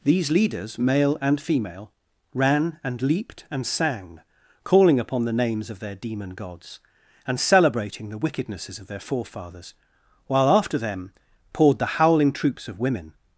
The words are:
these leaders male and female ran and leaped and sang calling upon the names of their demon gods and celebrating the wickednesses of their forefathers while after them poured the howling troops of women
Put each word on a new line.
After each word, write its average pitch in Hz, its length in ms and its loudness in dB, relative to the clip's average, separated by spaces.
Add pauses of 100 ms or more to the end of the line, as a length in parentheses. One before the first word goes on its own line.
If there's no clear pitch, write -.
these 143 280 2
leaders 120 480 0
male 143 420 2
and 143 180 2
female 104 520 -4 (420)
ran 147 500 0
and 123 180 -6
leaped 151 500 -2
and 131 160 -6
sang 98 540 -6 (420)
calling 180 360 4
upon 120 260 -2
the 117 80 -2
names 113 360 -2
of 101 100 -12
their 101 160 -10
demon 101 360 -8
gods 92 480 -14 (480)
and 131 120 -2
celebrating 117 720 2
the 107 80 -10
wickednesses 110 600 -6
of 95 80 -16
their 101 120 -10
forefathers 92 760 -8 (520)
while 135 240 4
after 190 300 4
them 98 320 -6 (420)
poured 143 260 6
the - 180 -2
howling 156 360 6
troops - 360 -4
of 92 100 -12
women 104 340 -2 (240)